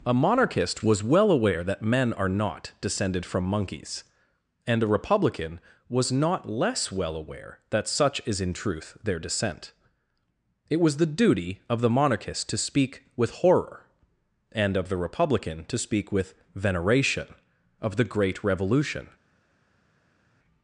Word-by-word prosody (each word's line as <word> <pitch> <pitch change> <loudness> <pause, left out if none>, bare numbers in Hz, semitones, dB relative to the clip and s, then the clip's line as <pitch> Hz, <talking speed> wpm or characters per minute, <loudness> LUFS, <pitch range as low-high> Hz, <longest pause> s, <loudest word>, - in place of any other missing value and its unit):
A 125 0 +2
monarchist 125 - +3
was 110 -1 +3
well 180 - +6
aware 105 - +3
that 100 +4 -4
men 120 +2 +2
are 95 -2 -1
not 100 +1 -3
descended 95 -2 -2
from 90 +1 -3
monkeys, 95 0 -4 0.6
and 115 -1 +2
a 110 - +2
republican 105 - +1 0.3
was 125 +1 +1
not 155 - 0
less 215 - 0
well 90 -5 -3
aware 75 -4 -13
that - - -1
such - - +2
is 100 -3 -2
in 90 -1 -2
truth 85 - -6
their - - -2
descent. - - -4 1.0
It 155 - +2
was 155 -4 +4
the 170 - +4
duty 100 - +2
of 120 -1 0
the 120 - +4
monarchist 140 +5 +1
to - - -2
speak 135 -1 0
with 115 -3 +1
horror, - - +2 0.7
and 100 -3 0
of 95 -2 -1
the 95 - -2
republican 90 - -1
to 120 - -4
speak 110 -4 -2
with 95 -2 -2 0.2
veneration, 100 +6 +1 0.4
of 110 -3 -4
the 125 - +3
great 100 -1 -1
Revolution. 100 - 0
105 Hz, 145 wpm, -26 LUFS, 95-130 Hz, 1.0 s, well